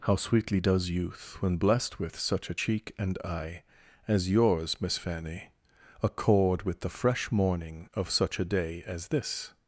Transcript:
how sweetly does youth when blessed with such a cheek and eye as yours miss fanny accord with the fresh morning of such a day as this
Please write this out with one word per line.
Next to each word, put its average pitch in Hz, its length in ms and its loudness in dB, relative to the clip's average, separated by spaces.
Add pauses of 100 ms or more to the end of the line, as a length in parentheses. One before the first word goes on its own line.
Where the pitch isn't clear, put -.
how 101 100 4
sweetly 107 440 2
does 90 300 2
youth - 520 -4
when 90 160 2
blessed 101 420 2
with 82 180 -4
such - 320 -2
a 170 60 -4
cheek - 440 -4
and 95 280 -2
eye 85 380 -6 (440)
as 95 240 2
yours 95 500 4
miss 92 160 -2
fanny 82 540 -8 (500)
accord 95 640 4
with 92 180 -4
the 90 80 -4
fresh - 440 -2
morning 85 640 0
of 92 140 -4
such - 300 0
a 92 60 0
day 87 420 -2
as 87 220 -8
this - 440 -4 (160)